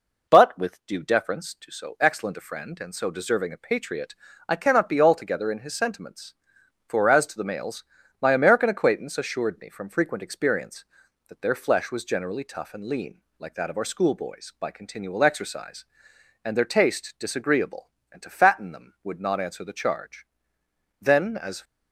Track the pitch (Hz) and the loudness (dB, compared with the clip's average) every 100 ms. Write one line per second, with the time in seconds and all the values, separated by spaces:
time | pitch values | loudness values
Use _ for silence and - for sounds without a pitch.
0 | _ _ _ 170 226 - 90 _ - 92 | _ _ _ 8 8 2 -6 _ -8 -8
1 | 78 113 - 131 - - - - 78 - | 0 0 0 -8 -10 -16 -18 -14 -14 0
2 | 156 - 104 87 - 78 73 165 90 - | 0 2 -8 -10 -12 -12 -12 -12 -14 -6
3 | 101 85 90 110 90 78 - - - 80 | -6 -6 -2 -2 -2 -8 -6 -6 -4 -10
4 | 71 - - - - 170 277 247 - 143 | -10 -16 -20 -20 -6 -2 2 2 2 4
5 | 156 160 101 90 107 110 127 - 233 - | 6 4 -2 -4 -2 -6 -8 -4 -4 -4
6 | 82 - - _ _ _ _ _ _ 117 | -16 -16 -20 _ _ _ _ _ _ 2
7 | 107 143 147 110 98 82 107 - _ _ | 6 6 4 -4 -2 -4 -8 -12 _ _
8 | _ _ 131 131 156 226 233 208 135 107 | _ _ 2 4 6 6 2 2 2 2
9 | 139 - 131 - 113 87 - - 101 - | -4 -8 -6 -4 -4 -6 -18 -14 -6 -2
10 | 160 113 95 - 143 98 60 - _ _ | -2 -4 -10 -2 0 0 -6 -18 _ _
11 | _ _ _ - - 127 - 104 - 120 | _ _ _ -6 -4 -4 2 2 2 -10
12 | - 98 90 113 139 - 76 - 104 139 | -4 -4 -4 -8 -10 -12 -12 -12 -6 -6
13 | 76 - _ _ 78 - 82 85 110 - | -6 -14 _ _ -14 -8 -6 -4 -8 2
14 | 170 117 65 - - _ 82 - 101 113 | 2 2 -6 -10 -20 _ -10 -10 -14 -10
15 | 95 98 147 - 98 - - - _ _ | -8 2 2 2 -10 -10 -14 -20 _ _
16 | _ _ _ _ 113 110 120 220 160 - | _ _ _ _ -2 0 2 4 4 0
17 | - _ 107 131 143 147 90 - _ _ | -14 _ -8 -4 0 2 0 -8 _ _
18 | _ - - - 190 208 196 80 64 _ | _ -20 -20 4 4 4 -10 -14 -20 _
19 | 98 87 98 98 90 - 95 - 117 73 | -10 -6 -4 -2 -4 -8 -14 -4 -2 -2
20 | 50 - _ _ _ _ _ _ _ _ | -8 -20 _ _ _ _ _ _ _ _
21 | - 143 147 226 95 95 _ _ _ | 4 4 2 -8 -10 -12 _ _ _